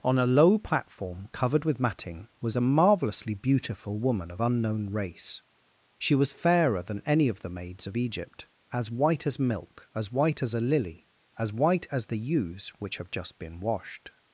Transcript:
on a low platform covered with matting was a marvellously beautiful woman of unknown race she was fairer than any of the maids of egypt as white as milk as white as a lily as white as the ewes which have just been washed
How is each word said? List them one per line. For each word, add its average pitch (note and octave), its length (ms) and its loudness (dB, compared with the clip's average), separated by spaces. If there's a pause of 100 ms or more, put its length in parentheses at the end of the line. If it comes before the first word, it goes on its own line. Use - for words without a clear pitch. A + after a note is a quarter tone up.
on C3 140 2
a B2+ 80 4
low D3+ 320 6
platform G2 720 -4
covered C3+ 320 0
with D3+ 160 0
matting G2 480 -4 (120)
was A2+ 160 -2
a B2 60 2
marvellously C#3+ 760 4
beautiful G#2+ 640 -2
woman G#2+ 320 0
of F2+ 100 -6
unknown A2 520 0
race G2 500 -6 (560)
she - 180 2
was C3+ 160 2
fairer E3 500 2
than G2+ 240 -6
any D3+ 220 4
of G#2 140 -2
the F2+ 80 -8
maids F2+ 360 -10
of G2 120 -6
egypt A#2 480 -6 (260)
as A#2+ 180 -4
white C#3+ 380 0
as C3 100 -2
milk - 560 -4
as G#2+ 160 -4
white D3 320 0
as A#2 120 -2
a A#2 80 0
lily A#2+ 460 -2 (300)
as A2 140 -2
white D#3 400 2
as B2+ 140 -2
the A2+ 120 -4
ewes G#2+ 520 -4 (100)
which G2 160 -6
have - 160 -12
just - 280 -8
been E2 200 -10
washed - 520 -6 (220)